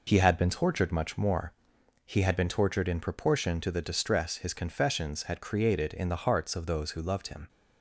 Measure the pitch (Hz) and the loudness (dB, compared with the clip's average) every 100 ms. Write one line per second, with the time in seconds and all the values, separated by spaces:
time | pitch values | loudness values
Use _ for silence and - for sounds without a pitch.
0 | - 98 92 82 87 - 180 - 90 82 | 4 6 6 6 0 2 -2 2 0 0
1 | 82 - 104 87 80 _ _ _ _ _ | -2 -2 0 0 -2 _ _ _ _ _
2 | - 104 95 90 87 - 101 - 90 85 | -2 2 2 2 0 2 2 2 0 -2
3 | - - - 151 92 85 95 87 85 85 | -4 -2 0 0 0 0 -2 -4 -4 -4
4 | - 101 80 - 87 - 87 - 143 - | 0 0 0 -6 -6 -4 -6 0 -2 0
5 | 78 76 - 85 - 104 113 90 76 - | -4 -6 -6 -8 -2 0 2 2 -2 -2
6 | 90 85 - 98 - 90 82 80 76 82 | -2 0 0 0 0 -6 -2 -2 -2 -6
7 | 82 98 - - 78 _ _ _ | -4 -4 -6 -12 -14 _ _ _